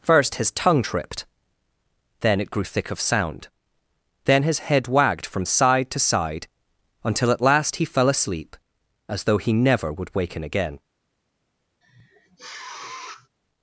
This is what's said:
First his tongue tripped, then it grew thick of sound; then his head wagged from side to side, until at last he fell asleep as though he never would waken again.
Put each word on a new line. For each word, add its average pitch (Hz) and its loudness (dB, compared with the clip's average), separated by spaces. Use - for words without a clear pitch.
First 151 4
his - 0
tongue 156 2
tripped, - -6
then 101 2
it - -4
grew 101 -2
thick - -4
of 95 -6
sound; 92 -2
then 139 4
his 156 0
head 135 0
wagged 123 2
from 92 -4
side 131 2
to - -6
side, 82 -2
until 117 0
at 120 0
last 143 2
he 165 0
fell 131 2
asleep 90 -2
as 104 -4
though 107 4
he 113 0
never 113 2
would 87 -8
waken 90 -4
again. 78 -4